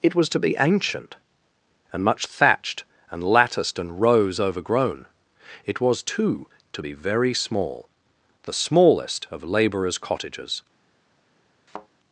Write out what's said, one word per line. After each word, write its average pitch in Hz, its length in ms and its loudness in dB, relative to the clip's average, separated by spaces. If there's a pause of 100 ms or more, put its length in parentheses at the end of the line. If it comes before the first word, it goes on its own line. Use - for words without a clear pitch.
It 170 120 2
was 165 140 2
to 156 100 0
be - 200 0
ancient, 147 560 0 (760)
and 92 100 -4
much 110 220 0
thatched - 600 2 (240)
and 85 140 -8
latticed 110 540 2
and 87 240 -6
rose 107 380 4
overgrown. 95 680 -2 (600)
It 104 160 -6
was, 123 200 2
too, 143 460 -2 (260)
to - 80 -10
be 73 140 -8
very 107 400 -2
small; 85 560 -4 (560)
the - 80 -10
smallest 147 800 4
of 76 120 -12
labourers' 95 560 0
cottages. - 640 -8 (1500)